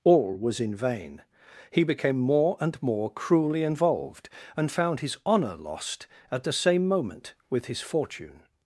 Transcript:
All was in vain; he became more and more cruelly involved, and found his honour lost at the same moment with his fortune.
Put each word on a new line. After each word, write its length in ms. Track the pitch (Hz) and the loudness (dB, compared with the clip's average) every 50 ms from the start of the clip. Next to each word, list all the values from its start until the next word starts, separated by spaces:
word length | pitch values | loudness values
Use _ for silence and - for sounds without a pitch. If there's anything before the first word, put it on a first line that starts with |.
| _ | _
All 320 | 175 175 156 113 95 95 | 8 6 6 6 0 -4
was 240 | 95 107 120 104 - | -2 -2 -2 -2 -2
in 160 | 120 107 101 | -4 -4 -4
vain; 460 | 98 123 127 120 104 85 71 71 73 - _ _ _ - - - - - - | -2 -4 -4 -4 -4 -10 -14 -16 -18 -20 _ _ _ -20 -20 -20 -20 -20 -2
he 140 | - 170 170 | 2 2 2
became 340 | 156 156 - - 139 135 | 2 0 0 0 0 0
more 400 | 131 127 127 143 147 147 170 - - | 2 2 2 4 4 2 2 0 0
and 220 | 151 165 160 - | -2 -4 -2 -2
more 300 | - 123 110 104 107 110 | -2 -2 -2 0 -2 -4
cruelly 520 | - - - - 175 160 156 151 156 160 160 | -6 -8 0 2 2 4 4 0 -2 -2 -2
involved, 680 | 151 156 147 170 170 139 82 139 135 - - - - - - - - - | -2 0 2 2 2 2 0 -4 -10 -12 -18 -20 -20 -20 -20 -20 -10 -4
and 140 | - 156 151 | -4 -4 -2
found 300 | - - 170 170 165 - | 0 0 0 0 0 -4
his 160 | 147 135 - - _ | -4 -8 -8 -6 _
honour 280 | 196 220 214 151 104 87 | 2 2 4 2 0 -6
lost 520 | 78 78 76 78 - - - - - - _ - - _ _ | -8 -10 -10 -8 -8 -8 -10 -10 -12 -14 _ -20 -20 _ _
at 120 | 131 131 - | -6 -4 -2
the 100 | 165 139 | -2 -2
same 340 | - - 180 175 180 185 | 2 2 4 4 4 2
moment 480 | 185 196 185 135 95 - - - - - _ _ _ | 2 2 0 -2 -4 -8 -12 -18 -20 -20 _ _ _
with 140 | 131 120 - | -4 -4 -2
his 160 | - 117 - | -4 -8 -8
fortune. 600 | - - - 160 135 - - - 85 73 71 76 _ _ _ _ _ | -8 -4 -4 -4 -4 -4 -8 -14 -14 -16 -18 -20 _ _ _ _ _